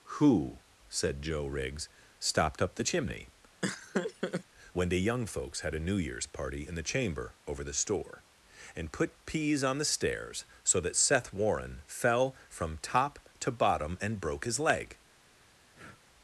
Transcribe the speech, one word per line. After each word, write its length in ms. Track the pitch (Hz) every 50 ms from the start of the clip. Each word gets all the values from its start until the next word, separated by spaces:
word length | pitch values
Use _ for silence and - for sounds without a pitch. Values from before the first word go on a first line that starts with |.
| _ - -
"Who," 440 | - 151 147 120 87 67 62 - - - - - _ - -
said 320 | - - - 82 71 69
Joe 240 | 71 80 78 73 73
Riggs, 420 | 69 69 69 65 67 71 76 - - - - - - -
"stopped 420 | - - - - - 82 76 - -
up 140 | 98 87 -
the 100 | -
chimney, 500 | 123 - - 175 131 82 57 - - - - - - - - - - - - - - - - 190 175 - - - - 175 - - - _ - - - -
when 160 | - 87 90
the 120 | 87 92 90
young 280 | 92 110 120 127 117
folks 320 | 95 - 73 65 67 - -
had 160 | - 78 76
a 40 | 78
New 180 | 80 90 101
Year's 280 | 101 82 64 58 57 -
party 400 | - - - 71 65 67 71 73
in 80 | 85 85
the 80 | 82
chamber 540 | 80 - - 135 127 98 78 65 60 - - - -
over 180 | - 73 67 73
the 80 | 71
store, 520 | 67 - - - 104 82 - - - - - - - _ - - - - - - -
and 180 | 80 82 76
put 320 | - - 165 170 - - -
peas 380 | - - 160 156 147 151 139
on 160 | 135 131 131
the 80 | 143 151
stairs, 580 | - - - 98 80 58 55 57 58 - - - - - - -
so 160 | - - 95
that 160 | 80 87 -
Seth 360 | - - - 147 123 - -
Warren 520 | - 95 107 107 87 67 64 62 64 64 -
fell 480 | - - - - 120 117 120 131 135 - - - -
from 280 | - - 87 80 80
top 520 | 78 - - - 127 135 143 - - - - -
to 140 | - - 143
bottom, 480 | 117 117 120 104 87 76 76 76 90 -
and 180 | 101 104 113 98
broke 260 | - 78 71 71 -
his 140 | 123 -
leg?" 400 | 143 156 156 117 69 55 - - - - - - - - - - - - - - - - - - - - - - - - - - -